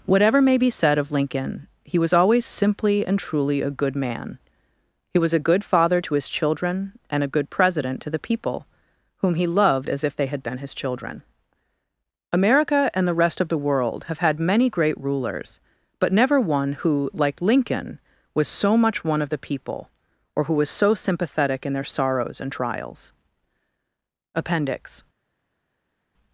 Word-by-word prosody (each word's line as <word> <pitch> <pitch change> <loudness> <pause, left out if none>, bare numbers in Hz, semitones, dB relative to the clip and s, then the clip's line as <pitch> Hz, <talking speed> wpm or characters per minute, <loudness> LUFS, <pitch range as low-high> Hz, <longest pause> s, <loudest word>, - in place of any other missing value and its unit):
Whatever 210 +8 +5
may 265 -1 +5
be 250 0 +3
said 150 -9 +3
of 145 0 -2
Lincoln, 140 0 -3 0.2
he 175 - -1
was 165 0 +1
always 195 +8 +5
simply 205 -1 +1
and 195 +2 0
truly 145 -5 -1
a - - -2
good 140 -1 -3
man. 130 -4 -5 0.7
He 180 - +4
was 165 -1 +1
a 165 - +4
good 170 +6 +2
father 175 -2 +3
to 155 -4 -3
his 145 -2 0
children, 180 +5 -2 0.2
and 145 -1 0
a 140 - -3
good 145 0 -1
President 155 -9 +1
to - - -8
the 160 0 -3
people, 230 0 -4 0.5
whom 180 -3 0
he 175 +2 +1
loved 170 -7 +2
as 140 - -3
if 145 -2 -1
they 145 - 0
had 140 0 -6
been 125 0 -6
his 140 +1 -7
children. 125 -2 -7 1.1
America 280 +10 +4
and 185 -1 +1
the 175 - +1
rest 170 0 +1
of 185 -3 -1
the 165 - 0
world 140 -5 -1
have 165 -2 -7
had 160 -3 +2
many 205 +10 +3
great 155 -8 0
rulers, 140 -2 -5 0.4
but - - +1
never 260 +7 +5
one 140 - 0
who, 145 -2 -1
like 145 0 -1
Lincoln, 240 +7 0 0.3
was 150 -1 +1
so 205 +2 +3
much 225 -2 +2
one 155 -2 0
of 145 - -3
the 150 - -3
people, 140 -1 -8 0.5
or 150 - 0
who 160 - -1
was 150 -1 +1
so 205 +1 +4
sympathetic 155 -9 -1
in 140 - -4
their 135 0 -3
sorrows 130 -3 -2
and 135 - -6
trials. 120 - -7 1.2
APPENDIX. 160 -5 -3
160 Hz, 175 wpm, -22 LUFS, 140-195 Hz, 1.2 s, Whatever